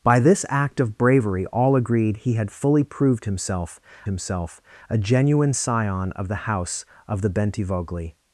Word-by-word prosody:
By 120 +1 +6
this 185 +10 +5
act 140 0 -1
of 115 -6 0
bravery 120 -7 +3
all 130 +6 +3
agreed 115 -4 +1
he 120 +2 -2
had 110 -3 -2
fully 145 +7 +2
proved 130 -4 0
himself 90 -5 -5 0.3
himself 90 -5 -6 0.3
a 115 - -1
genuine 135 +7 +3
scion 105 -7 -1
of 100 -2 -8
the 105 - -5
house 90 -6 -3 0.2
of 105 -2 -4
the 110 - +1
Bentivogli. 90 -5 -4
110 Hz, 160 wpm, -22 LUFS, 95-130 Hz, 0.3 s, By